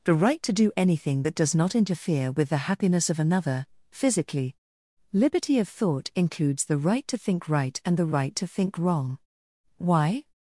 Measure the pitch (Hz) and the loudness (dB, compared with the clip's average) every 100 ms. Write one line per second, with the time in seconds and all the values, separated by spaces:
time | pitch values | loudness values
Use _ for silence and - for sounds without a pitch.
0 | - 160 208 320 - 196 214 190 185 160 | 2 4 2 0 -2 2 2 4 2 2
1 | 151 135 147 - 156 160 175 240 202 170 | 0 0 -2 0 0 2 2 2 0 -2
2 | - 147 131 143 143 151 139 196 196 175 | -2 0 0 -2 -2 -2 -2 0 2 2
3 | - 160 156 185 156 131 139 - _ - | 0 0 0 0 0 -4 -6 -16 _ -2
4 | 269 202 147 143 131 - _ _ _ _ | 0 0 -2 -4 -4 -8 _ _ _ _
5 | _ 196 285 359 - 269 196 - 202 135 | _ 0 2 0 0 0 0 -2 -2 -2
6 | - - 175 - 147 139 - 147 156 240 | -4 -2 -2 0 -2 0 -2 0 0 -2
7 | - 240 - 175 - 151 135 - - 175 | -4 -6 -2 -4 -2 -2 -2 -4 -2 0
8 | 165 147 135 - 175 - 190 170 175 165 | 0 0 -2 -4 -6 -2 -4 -2 -2 0
9 | 131 131 _ _ _ _ _ _ 175 170 | -4 -8 _ _ _ _ _ _ 2 4
10 | 151 247 - _ | 2 0 -8 _